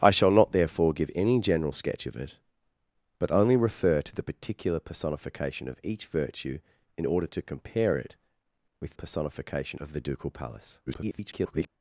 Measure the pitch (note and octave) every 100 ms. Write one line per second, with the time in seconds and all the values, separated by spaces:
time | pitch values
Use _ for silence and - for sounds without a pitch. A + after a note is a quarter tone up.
0 | G2+ F#2+ F#2+ G2+ - F#2 E2 - E2 D2+
1 | D#2 - G#2 B2 G2+ E2 D#2 C2+ - -
2 | - A1 C#2 - _ _ _ _ _ _
3 | _ _ E2+ F#2 G#2+ B2+ A#2 - F#2 D2+
4 | - - - - - - F#2 E2 - -
5 | D#2+ D2 C#2 - C#2+ - B1+ B1+ - A2
6 | - D#2+ C2+ - C2+ C#2+ _ _ _ -
7 | D2+ F2 E2+ - - C#2+ - A2+ A2 C#2+
8 | - - _ _ _ _ _ _ D2 -
9 | D#2+ - D2+ - D2 D2 C2+ - D2 D2+
10 | C#2+ C2+ C#2 - B1 G#1+ - - - -
11 | G#2+ - G2+ - F#2 - D#2+ _